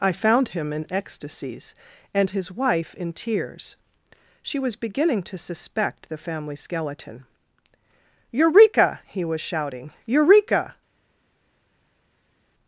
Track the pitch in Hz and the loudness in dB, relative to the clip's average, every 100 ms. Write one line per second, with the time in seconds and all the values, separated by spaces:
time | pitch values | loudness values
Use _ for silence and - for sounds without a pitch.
0 | 196 180 220 240 269 175 151 151 156 190 | 0 0 2 2 0 -4 -4 -4 -4 -6
1 | 190 - 147 - 135 110 - _ - - | -6 -14 -12 -10 -10 -10 -16 _ -20 -20
2 | _ 202 190 196 175 190 262 170 160 - | _ 0 0 -2 -6 -2 0 0 -2 -8
3 | 170 165 233 214 127 - - - _ _ | -8 -6 -4 -4 -4 -10 -16 -16 _ _
4 | _ - _ _ - 277 262 - 220 254 | _ -20 _ _ -6 -4 -4 -4 -6 0
5 | 330 220 180 180 - 170 - - 170 - | 2 0 -2 -10 -8 -10 -6 -2 -4 -4
6 | - 151 - 160 151 143 - 165 156 143 | -12 -10 -6 -6 -8 -10 -6 -4 -4 -8
7 | - 120 131 _ _ _ _ _ _ _ | -14 -16 -20 _ _ _ _ _ _ _
8 | _ _ _ 226 330 339 440 254 170 135 | _ _ _ 2 6 8 8 8 2 0
9 | _ 196 170 160 - 165 147 131 143 _ | _ -6 -4 -4 -4 -4 -4 -8 -14 _
10 | - 277 302 415 415 185 - - _ _ | 0 2 8 6 6 -2 -2 -14 _ _
11 | _ _ _ _ _ _ _ _ _ _ | _ _ _ _ _ _ _ _ _ _
12 | _ _ _ _ _ _ | _ _ _ _ _ _